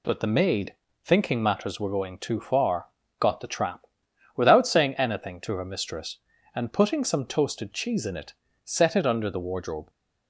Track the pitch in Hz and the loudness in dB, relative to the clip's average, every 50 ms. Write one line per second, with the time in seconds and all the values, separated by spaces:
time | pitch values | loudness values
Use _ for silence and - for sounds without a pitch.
0 | _ - - - - 107 107 135 185 190 131 101 95 - - _ _ _ _ _ | _ -2 -2 0 0 0 2 2 2 2 2 0 -2 -6 -10 _ _ _ _ _
1 | _ - 170 208 208 - 156 117 110 107 98 - - 101 95 - 104 98 101 98 | _ 2 2 2 2 0 -2 0 2 0 0 0 -4 -8 -6 -4 -6 -2 -2 -2
2 | 95 92 92 92 - - 117 104 - - 131 135 131 101 87 85 - _ _ _ | -4 -4 -8 -12 -6 -4 -4 -4 -2 0 2 2 2 2 0 -2 -6 _ _ _
3 | _ _ _ _ - 107 - - - - - - 110 90 87 - _ _ _ _ | _ _ _ _ 0 0 0 0 -10 -12 -4 -2 -2 -4 -4 -10 _ _ _ _
4 | _ _ _ _ _ _ _ - 123 123 175 240 - - - 170 147 135 131 - | _ _ _ _ _ _ _ 2 6 8 8 8 6 4 4 4 4 4 2 0
5 | 131 120 107 95 - 98 90 87 - - 104 92 92 92 95 - - - 90 80 | 0 0 0 -4 -6 -10 -12 -10 -6 -4 -4 -4 -4 -6 -6 -8 -8 -8 -8 -8
6 | 80 - - _ _ _ _ _ _ _ _ 123 120 113 - - 208 214 320 302 | -8 -10 -14 _ _ _ _ _ _ _ _ -6 -6 -2 2 2 2 2 2 -2
7 | 254 - - 147 131 - - - 147 127 - - 113 104 - - - 240 240 190 | -2 -2 -2 -2 -4 -2 0 0 0 0 0 -8 -8 -8 -8 -8 -4 -2 -2 -2
8 | 113 101 90 76 71 - - _ _ _ _ _ _ - - - 170 160 - 208 | -2 -4 -6 -6 -10 -12 -20 _ _ _ _ _ _ -8 2 2 2 4 4 2
9 | 156 131 117 117 107 101 92 92 87 90 92 92 85 - 80 76 76 _ _ _ | 2 2 0 0 -2 -2 -4 -4 -4 -4 -6 -6 -6 -6 -8 -8 -10 _ _ _
10 | _ _ _ _ _ | _ _ _ _ _